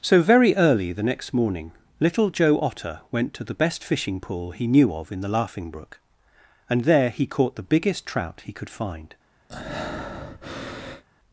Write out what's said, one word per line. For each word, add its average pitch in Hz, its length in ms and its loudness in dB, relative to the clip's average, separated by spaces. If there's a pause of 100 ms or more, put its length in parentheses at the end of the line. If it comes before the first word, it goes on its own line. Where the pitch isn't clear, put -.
So 180 200 6
very 233 320 6
early 117 380 4
the 104 100 -4
next - 280 -4
morning 95 420 -2 (260)
Little 175 320 2
Joe 156 280 4
Otter 90 420 -6 (100)
went 120 240 -2
to - 80 -12
the 110 100 -8
best 160 300 -2
fishing 101 360 -4
pool 87 300 -8
he 101 160 -6
knew 123 260 6
of 80 200 -10
in 95 100 -6
the 98 80 -6
Laughing 104 400 -4
Brook, 78 300 -16 (680)
and 120 180 0
there 139 260 4
he 127 160 -2
caught - 280 0
the - 60 -10
biggest 107 460 -2
trout - 340 -6
he 104 120 -12
could - 160 -12
find. 82 440 -10 (2250)